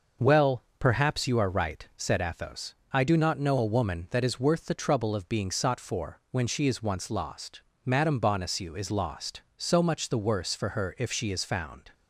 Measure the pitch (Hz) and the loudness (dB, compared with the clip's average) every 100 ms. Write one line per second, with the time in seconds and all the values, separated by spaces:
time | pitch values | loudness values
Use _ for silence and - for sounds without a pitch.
0 | _ _ 120 151 139 123 _ _ 135 113 | _ _ 4 6 6 0 _ _ 2 4
1 | 147 - - 117 98 92 82 71 - - | 2 0 0 2 2 0 -2 -4 -18 -10
2 | - 101 87 - - - - _ _ 135 | -2 0 0 -4 -10 -10 -14 _ _ 0
3 | 135 165 160 139 143 135 110 117 110 85 | 4 4 4 0 0 2 2 2 2 -2
4 | 85 123 123 - 135 160 - 165 - 139 | -2 0 0 0 0 0 -2 -4 0 0
5 | 113 104 90 113 95 - 135 123 - 98 | 2 -2 -2 -2 -2 0 0 -2 -4 -4
6 | 73 - _ 127 120 - 143 - 107 92 | -4 -10 _ -2 0 2 0 0 -2 -2
7 | - 104 82 - - - _ _ - 131 | -2 -4 -4 -8 -16 -16 _ _ 0 2
8 | 160 135 107 101 85 - 87 80 95 104 | 2 2 2 2 -2 -4 -6 -8 -2 -2
9 | 85 65 - - _ _ - 175 175 156 | -2 -6 -12 -14 _ _ 2 4 4 0
10 | - 123 104 101 85 - 104 107 92 - | -2 -2 0 0 -2 -4 -4 -2 -4 -4
11 | - - 110 90 - 95 76 60 - _ | -4 -2 -2 -4 -4 -4 -6 -14 -20 _